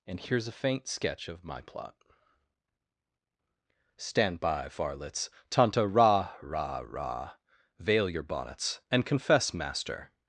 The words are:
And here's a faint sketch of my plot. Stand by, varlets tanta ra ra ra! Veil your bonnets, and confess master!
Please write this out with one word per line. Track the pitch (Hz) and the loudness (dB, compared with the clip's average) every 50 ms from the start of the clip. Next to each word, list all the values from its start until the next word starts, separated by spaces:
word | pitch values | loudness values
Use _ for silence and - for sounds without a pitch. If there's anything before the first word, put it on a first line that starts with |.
| _ | _
And | - 95 90 | -10 -10 -10
here's | - - 131 120 110 | -2 0 0 0 0
a | 117 | -4
faint | - - - 135 131 131 _ | -8 -2 -2 0 0 -2 _
sketch | - - - - 82 69 - - | -8 -6 -4 -2 -4 -4 -4 -10
of | - 85 85 82 | -12 -12 -12 -10
my | 80 69 62 | -12 -12 -12
plot. | - - - - - - _ _ _ _ _ _ _ _ _ _ _ _ _ _ _ _ _ _ _ _ _ _ _ _ _ _ _ _ _ _ _ _ _ _ _ _ _ _ _ _ _ | -12 -12 -12 -10 -10 -12 _ _ _ _ _ _ _ _ _ _ _ _ _ _ _ _ _ _ _ _ _ _ _ _ _ _ _ _ _ _ _ _ _ _ _ _ _ _ _ _ _
Stand | - - - - - 110 95 87 80 | -12 -12 0 2 2 2 2 0 -2
by, | - 82 78 71 67 69 | 0 0 0 0 -4 -8
varlets | - - 82 71 71 69 73 71 - - - - _ - _ _ | -6 -4 -4 -4 -4 -8 -10 -8 -8 -8 -8 -8 _ -20 _ _
tanta | - - 123 110 - 120 107 | 4 4 4 6 4 0 0
ra | 101 95 117 117 110 104 98 92 - - - | 4 6 8 8 8 8 6 2 -2 -10 -14
ra | - 69 78 78 73 69 67 64 62 | -10 -6 -4 -4 -4 -4 -6 -8 -8
ra! | 53 53 67 69 64 62 62 65 - - _ _ _ _ _ _ _ _ _ | -8 -8 -6 -6 -4 -6 -6 -8 -10 -14 _ _ _ _ _ _ _ _ _
Veil | 85 95 107 110 101 92 | 0 2 4 4 4 2
your | 82 80 71 | -2 -4 -4
bonnets, | - - 69 64 58 - - - - - - _ _ | -4 -6 -6 -6 -8 -10 -6 -6 -6 -6 -8 _ _
and | 127 127 120 | 0 0 2
confess | - 147 135 - - 160 135 - - - | 2 0 0 4 4 4 4 4 0 -4
master! | 90 76 69 - - - - - - - - _ _ _ | -4 -6 -6 -6 -6 -6 -6 -8 -8 -10 -16 _ _ _